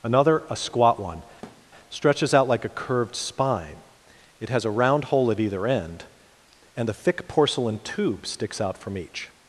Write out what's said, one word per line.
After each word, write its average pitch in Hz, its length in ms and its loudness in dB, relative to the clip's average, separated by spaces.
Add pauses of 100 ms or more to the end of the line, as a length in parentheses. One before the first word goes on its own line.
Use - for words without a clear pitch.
Another, 139 460 4
a 110 60 -4
squat 117 440 4
one, 82 240 -8 (680)
stretches - 420 2
out 135 160 6
like 113 160 0
a 110 60 -6
curved 123 440 -2
spine. 104 600 -2 (640)
It 110 80 -8
has 117 160 0
a 110 60 0
round 131 340 2
hole 131 260 2
at 107 100 0
either 98 260 -2
end; 87 380 -4 (720)
and 117 140 -2
a 104 60 -4
thick - 340 -2
porcelain 123 540 0
tube 135 480 -4
sticks - 320 -8
out 95 180 -4
from 98 180 -10
each. - 340 -10 (180)